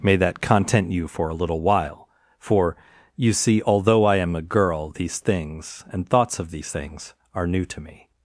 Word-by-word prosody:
May 100 -2 +5
that 90 -1 0
content 105 -5 +2
you 85 -3 -3
for 80 0 -4
a - - -6
little 80 -1 -3
while, 100 +3 0 0.3
for 90 -6 +1 0.4
you 115 -3 +2
see, 110 0 +3
although 105 +1 +4
I 100 -1 +5
am 85 -3 -1
a 80 - -5
girl, 85 -4 0
these 85 +2 -5
things, 80 -3 -5
and 90 0 -6
thoughts 120 +1 +2
of 85 0 -7
these 75 -2 -9
things, - - -10 0.2
are 90 - -3
new 90 +1 -1
to 80 - -11
me?" 75 0 -20
90 Hz, 195 wpm, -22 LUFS, 80-105 Hz, 0.4 s, May